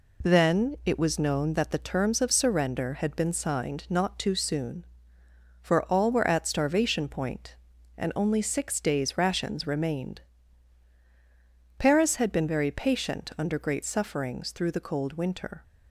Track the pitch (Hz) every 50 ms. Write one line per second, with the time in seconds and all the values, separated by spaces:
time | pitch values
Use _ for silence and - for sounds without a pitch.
0 | _ _ _ - - 175 180 175 165 160 170 196 233 277 294 - - 185 156 -
1 | 160 160 156 - 151 147 143 139 147 156 160 160 151 - - 151 - - - 185
2 | 196 214 226 - 254 240 - - - 254 208 160 139 127 127 131 131 123 143 -
3 | - 151 - - 165 170 170 - - 170 143 131 - - 143 160 - - 175 175
4 | 185 - - - - 202 190 - - - 165 147 127 120 139 175 - - - -
5 | - - - - - - - - - - - - - - 175 160 - - 185 190
6 | 202 226 247 240 - - 165 160 - - - 170 151 147 165 202 240 240 - -
7 | 151 139 - - 135 123 - - - - - - - - - - - - - -
8 | - 170 - - 202 208 220 220 214 - - 285 277 - - - - 165 147 143
9 | 135 - - - 175 185 180 - - - 143 151 165 151 147 147 160 165 151 135
10 | 127 - - - - _ _ _ _ _ - - _ _ - - - _ - _
11 | _ _ - _ _ _ - - _ _ - - - - - - - 269 294 311
12 | 320 311 - - 240 208 - 170 160 156 160 151 147 143 - - - 269 262 -
13 | - - - - - - - - 156 147 156 147 - 156 143 139 - - - -
14 | 123 - - 147 135 127 127 - 165 - - - 175 170 160 170 - - 160 143
15 | 135 139 151 160 170 185 180 - - - - 156 - - - - - -